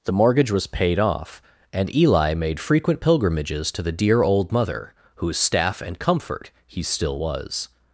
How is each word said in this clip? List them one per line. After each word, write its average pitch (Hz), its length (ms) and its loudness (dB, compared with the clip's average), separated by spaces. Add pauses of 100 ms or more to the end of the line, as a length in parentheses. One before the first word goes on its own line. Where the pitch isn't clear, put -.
The 110 60 -2
mortgage 120 400 4
was 98 140 0
paid 87 320 0
off, - 460 -2 (280)
and 95 240 -4
Eli 90 380 4
made 80 260 -2
frequent 156 440 0
pilgrimages 82 720 0
to - 100 -8
the 85 100 -2
dear 104 320 2
old 98 300 2
mother, 98 420 -4 (220)
whose 85 220 -4
staff 90 440 0
and 87 160 -8
comfort - 540 -2 (160)
he 85 160 -6
still 73 360 -4
was. 73 520 -6 (240)